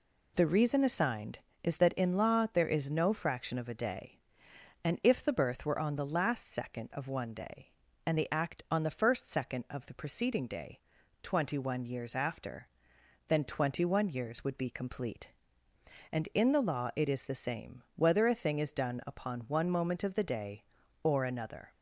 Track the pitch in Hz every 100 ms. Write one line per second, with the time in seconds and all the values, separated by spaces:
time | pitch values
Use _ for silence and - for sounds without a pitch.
0 | _ _ _ - 160 185 233 277 269 -
1 | 143 110 107 120 _ _ 170 - 175 -
2 | 180 185 220 226 226 175 165 151 135 156
3 | 175 220 151 127 - 127 120 117 110 92
4 | - _ _ _ - - - _ 165 175
5 | 240 247 - 240 127 123 147 - 156 147
6 | 143 165 196 240 - - - - 110 -
7 | 131 135 117 104 - - - _ _ _
8 | - 160 - 156 165 - - 160 156 -
9 | 226 254 - 151 120 127 - 143 - -
10 | 143 - 247 233 123 92 69 - _ _
11 | _ _ - 175 143 143 131 127 120 123
12 | 120 131 147 - - 62 - _ _ _
13 | _ _ - 156 143 - 143 135 175 196
14 | 208 127 117 117 139 135 127 - 127 -
15 | 123 - - _ _ _ _ _ - -
16 | - 160 160 - 240 285 214 127 123 -
17 | 147 135 - 131 - 113 - 123 _ -
18 | 165 175 226 233 156 147 151 - 127 123
19 | - - 127 120 113 151 175 175 170 175
20 | 202 196 202 117 101 104 _ _ _ _
21 | 160 139 127 123 110 - - _